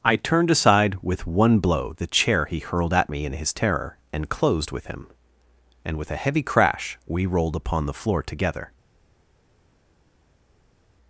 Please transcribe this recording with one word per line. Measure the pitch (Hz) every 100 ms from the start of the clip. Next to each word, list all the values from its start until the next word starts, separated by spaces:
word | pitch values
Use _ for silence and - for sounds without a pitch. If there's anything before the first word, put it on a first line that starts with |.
'I | 120 113
turned | - 165 170
aside | 160 113 101 104 95
with | 87 90 -
one | 85 113 113
blow | 90 76 64
the | - 85
chair | - - 95
he | 73 80
hurled | - 87 85
at | 90 -
me | 73
in | 73
his | 71 78
terror, | - 110 76 - - _
and | 76 78
closed | - 156 85 76
with | 64 -
him; | - - _ _ _ _ _ _ _
and | -
with | 78 76
a |
heavy | 76 139 151
crash | - - 90 - - -
we | - 85 92
rolled | 90 80
upon | 76 - 82
the | 73
floor | - 110 87
together. | - 76 90 - - _ _ _ _ _ _ _ _ _ _ _ _ _ _ _ _ _ _ _ _ _ _ _